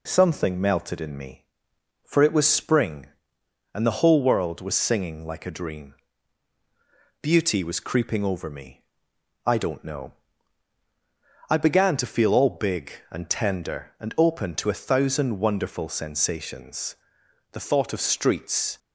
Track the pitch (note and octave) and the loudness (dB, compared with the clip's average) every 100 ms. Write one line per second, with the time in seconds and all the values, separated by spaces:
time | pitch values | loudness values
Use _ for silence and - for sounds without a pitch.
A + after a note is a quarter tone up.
0 | - - F#3 D3+ G2 F#2 G2+ F2+ - D#2+ | 2 4 4 4 -2 0 2 0 -2 -6
1 | D#2 C#2 C#2 C2+ _ _ _ _ _ _ | -6 -8 -12 -14 _ _ _ _ _ _
2 | _ C#3+ D3+ D#3 C#3+ - - D#3 G2 D2 | _ 4 4 4 2 0 2 2 2 -6
3 | C2+ _ _ _ _ _ _ - A2+ G#2+ | -16 _ _ _ _ _ _ -2 -2 4
4 | E3 D#3 C3 A2 F2 E2 F#2 - - A2+ | 4 6 4 2 0 -4 -4 -4 0 -2
5 | F2+ D#2+ D#2+ D#2+ F#2+ D#2+ E2+ D#2 C#2+ _ | -2 -8 -8 -8 -8 -6 -8 -8 -14 _
6 | _ _ _ _ _ _ _ _ _ _ | _ _ _ _ _ _ _ _ _ _
7 | _ _ D3 E3+ D#3+ G2+ E2+ F2 - B2+ | _ _ 2 2 4 -2 -2 -6 0 0
8 | A2+ G#2+ G2+ F2+ E2 C#2+ C2+ - _ _ | 0 -2 -2 -2 -6 -10 -14 -18 _ _
9 | _ _ _ _ - A#2 F2+ D2+ D#2+ D2 | _ _ _ _ -2 0 -2 -6 -8 -10
10 | B1+ _ _ _ _ _ _ _ _ _ | -10 _ _ _ _ _ _ _ _ _
11 | _ _ _ _ - D3+ D#3 E3+ F#3+ C#3+ | _ _ _ _ -2 2 4 4 2 0
12 | A#2 - G#2+ A2 C3+ F2 G2+ F2+ C#2+ - | -2 2 4 6 4 2 -2 -2 -6 -18
13 | - E2+ E2+ - G#2+ F#2 D#2+ C#2+ - _ | -12 -10 -6 -2 0 -2 -4 -6 -10 _
14 | A2 - E3 D#3+ F#2 E2+ G#2 F#2+ - C3 | -4 2 2 2 -6 -2 -4 -4 0 0
15 | C#3 C3 C3+ G2+ G#2+ G#2 F#2+ - D#2+ - | 2 0 -2 0 0 0 -4 -4 -6 -6
16 | D#2 D2+ - E2 - B1+ B1+ - - - | -6 -2 -2 -4 -8 -12 -14 -12 -12 -12
17 | _ _ _ _ _ G#2+ - C#3+ C3 - | _ _ _ _ _ -12 -2 0 0 -4
18 | - - C3+ F#2 - - - - _ | -4 0 2 0 -4 -4 -4 -8 _